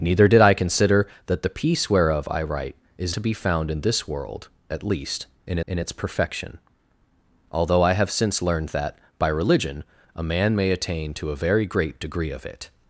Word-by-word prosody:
Neither 90 +5 +6
did 115 +1 +8
I 100 -2 +10
consider 100 +2 +3 0.2
that 90 -1 -1
the 95 - -1
peace 155 - 0
whereof 80 -7 +3
I 80 - -2
write 75 -3 -6 0.2
is 90 -1 -3
to 100 - -4
be 110 +1 -1
found 80 -6 -1
in 75 -1 -4
this 110 +1 0
world 70 -2 -8 0.2
at - - -7
least - - -4 0.2
in 85 -2 -3
in 90 -3 -4
its 85 - -5
perfection - - -4 1.0
although 90 +2 +3
I 90 +1 +5
have 100 0 0
since 105 -6 +1
learned 85 -4 -1
that, - - -4 0.2
by - - +1
religion, 75 -2 +1 0.3
a 85 - -9
man 95 +6 +1
may 95 -1 +2
attain 85 -5 -3
to 75 - -5
a 70 - -7
very 105 +8 +2
great 90 -5 -2
degree 80 -3 -5
of - - -10
it. - - -12
90 Hz, 195 wpm, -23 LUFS, 80-100 Hz, 1.0 s, I